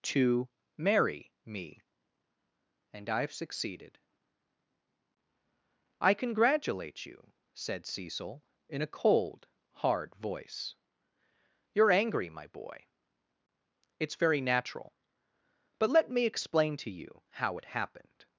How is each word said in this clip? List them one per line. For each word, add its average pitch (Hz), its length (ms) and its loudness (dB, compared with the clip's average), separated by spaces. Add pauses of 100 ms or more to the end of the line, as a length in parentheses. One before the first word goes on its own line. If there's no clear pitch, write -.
To 123 460 4 (280)
marry 156 540 2 (140)
me. 95 360 -10 (1120)
And 104 160 -10
I've 120 240 0
succeeded.' 98 680 -10 (2000)
'I 190 120 6
congratulate 214 920 0
you,' - 280 -18 (200)
said 92 320 -8
Cecil, 95 560 -10 (280)
in 143 120 -6
a 156 60 -2
cold, 117 600 2 (260)
hard 98 420 -2
voice. 95 600 -8 (1000)
'You're 214 180 6
angry, 180 380 2
my 76 180 -12
boy. - 400 -14 (1120)
It's 151 160 -4
very 156 260 2
natural; 127 520 -2 (840)
but 220 120 2
let 302 220 4
me 247 160 2
explain 156 520 0
to - 120 -8
you 87 400 -12
how 95 280 -4
it - 120 -10
happened.' - 580 -8 (140)